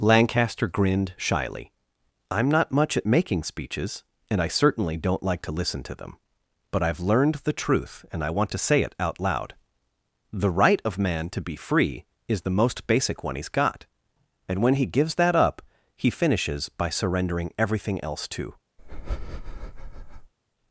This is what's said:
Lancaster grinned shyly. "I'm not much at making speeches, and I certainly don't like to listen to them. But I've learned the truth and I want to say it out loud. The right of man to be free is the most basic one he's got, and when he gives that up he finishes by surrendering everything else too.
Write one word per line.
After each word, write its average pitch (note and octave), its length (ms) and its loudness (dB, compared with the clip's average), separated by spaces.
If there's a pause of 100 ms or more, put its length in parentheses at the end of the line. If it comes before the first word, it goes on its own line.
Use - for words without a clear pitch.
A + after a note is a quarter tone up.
Lancaster A2+ 640 4
grinned F#2+ 480 2
shyly. A#1+ 560 -4 (600)
"I'm A2+ 180 2
not D#3 220 2
much D3 260 2
at - 80 -2
making A2 400 2
speeches, - 580 -6 (280)
and F#2+ 120 2
I E2 60 2
certainly F#2+ 480 2
don't F#2 260 0
like F#2 200 -2
to D#2+ 100 -6
listen D#2 320 -4
to - 120 -8
them. G1+ 220 -14 (540)
But F2 100 0
I've E2 200 0
learned B2 320 4
the - 180 -4
truth - 580 -2
and D#2+ 140 -4
I D#2 60 -2
want G2 220 0
to F#2+ 60 -4
say D3 240 2
it C2 200 -4
out F2 180 -2
loud. D#2+ 380 -4 (760)
The G2 200 2
right A2+ 320 4
of G2 160 -2
man F2 300 0
to - 100 -4
be D#2 160 -8
free F2 480 0 (240)
is G2+ 140 -2
the F#2 160 0
most A#2+ 280 2
basic - 380 0
one C#2+ 100 -4
he's C#3+ 140 -8
got, - 380 -2 (600)
and F#2 140 0
when B2+ 120 6
he C3+ 120 2
gives C#3 300 0
that F3 180 4
up A#2 280 4 (340)
he B2 160 2
finishes F#2+ 580 0
by F2 220 -4
surrendering F2 680 -2
everything G#2+ 480 0
else D2 240 -8
too. - 260 -8 (2250)